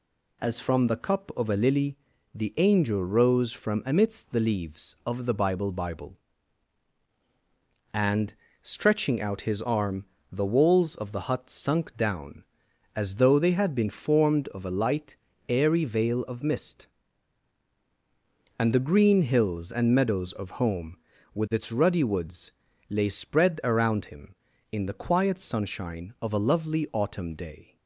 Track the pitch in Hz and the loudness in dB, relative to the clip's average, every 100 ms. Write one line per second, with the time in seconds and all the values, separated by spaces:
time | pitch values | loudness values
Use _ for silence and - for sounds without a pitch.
0 | _ _ _ _ 120 117 - 131 120 117 | _ _ _ _ -6 -4 0 2 2 0
1 | - 196 - - 110 101 123 143 143 139 | 0 -2 -2 -4 -2 2 2 2 -2 -6
2 | _ _ _ 107 107 - 190 196 127 101 | _ _ _ -6 -4 2 4 4 4 0
3 | 90 107 123 123 120 - - 107 131 156 | 2 4 4 4 0 -4 -4 -4 0 2
4 | 220 - - 117 113 101 82 76 - - | 2 0 -4 0 0 0 -4 -8 -10 -8
5 | - 123 123 104 98 92 101 92 87 82 | -8 -4 -4 0 0 0 -4 -4 -6 -8
6 | 73 - _ _ _ _ _ _ _ _ | -12 -16 _ _ _ _ _ _ _ _
7 | _ _ _ _ _ _ _ _ _ 107 | _ _ _ _ _ _ _ _ _ -2
8 | 101 104 104 - _ _ - - - 214 | 0 2 -2 -8 _ _ -10 0 2 2
9 | - 117 104 101 - 101 123 110 101 95 | 0 -2 -2 -4 -2 -2 0 0 0 -4
10 | - _ _ 95 101 120 160 185 165 - | -8 _ _ -4 0 4 4 4 2 -4
11 | 104 101 - 127 - - - 160 - - | -6 -6 -4 -4 -4 -4 0 0 -2 -2
12 | 107 90 71 - _ _ _ _ _ - | -2 -2 -8 -14 _ _ _ _ _ -4
13 | 101 101 127 143 175 180 202 123 107 - | -4 4 4 6 4 2 0 0 -2 -2
14 | - 151 151 151 139 98 92 92 113 151 | 0 2 4 2 -2 -8 -4 0 0 -2
15 | - - _ _ - 123 156 170 143 110 | -6 -20 _ _ -2 2 2 2 0 0
16 | 113 120 123 120 147 127 - - - _ | 2 0 -4 -4 -2 -2 -4 -8 -20 _
17 | _ _ _ _ _ _ _ _ _ _ | _ _ _ _ _ _ _ _ _ _
18 | _ _ _ _ _ - 117 127 131 196 | _ _ _ _ _ -2 2 2 2 4
19 | 208 196 135 127 104 85 87 117 117 127 | 6 6 4 2 2 -2 -6 0 4 4
20 | 127 95 90 - 95 - 120 92 82 85 | 4 0 -2 -8 -10 -2 -2 -2 -8 -14
21 | _ _ _ 104 107 110 - 113 170 175 | _ _ _ -4 -2 -2 -2 2 2 2
22 | 123 98 82 82 - _ _ _ _ 104 | 0 0 -4 -8 -8 _ _ _ _ -2
23 | 104 - - 147 180 156 123 113 113 107 | 0 0 0 2 2 2 0 2 2 0
24 | - 71 71 - _ _ _ 107 98 - | -4 -16 -18 -20 _ _ _ -6 -6 -8
25 | - 175 196 180 - 110 101 - 90 82 | -2 0 0 -2 -2 -2 -4 -6 -8 -8
26 | 90 - 113 104 107 165 156 156 151 113 | -12 -8 -4 0 2 0 0 -4 -2 -2
27 | 101 - 87 78 82 73 - _ | -4 -4 -8 -6 -10 -12 -20 _